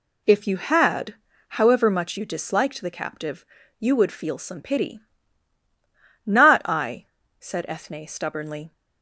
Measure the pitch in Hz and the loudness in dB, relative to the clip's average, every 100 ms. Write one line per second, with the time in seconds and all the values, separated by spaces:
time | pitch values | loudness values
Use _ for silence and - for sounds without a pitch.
0 | _ _ - 202 208 190 - 320 226 127 | _ _ 2 4 2 -4 0 2 2 0
1 | - - _ _ _ - 226 247 226 185 | -10 -14 _ _ _ 2 4 6 2 2
2 | 170 - 208 160 - 196 277 - 175 - | -4 -8 -8 -8 -2 0 0 -4 -10 -8
3 | - _ 156 - _ _ _ _ 226 269 | -12 _ -10 -10 _ _ _ _ 0 2
4 | 185 - 156 131 - 180 - 185 - - | 2 0 -8 -8 -10 -14 -4 -4 -4 -8
5 | _ _ _ _ _ _ _ _ _ _ | _ _ _ _ _ _ _ _ _ _
6 | _ _ - 208 302 277 - 160 120 185 | _ _ 0 6 6 6 2 -4 -4 -10
7 | _ _ _ _ - 175 - 160 - 151 | _ _ _ _ -8 -8 -6 -12 -12 -16
8 | 156 - 156 156 156 151 160 _ _ _ | -14 -8 -8 -8 -10 -10 -12 _ _ _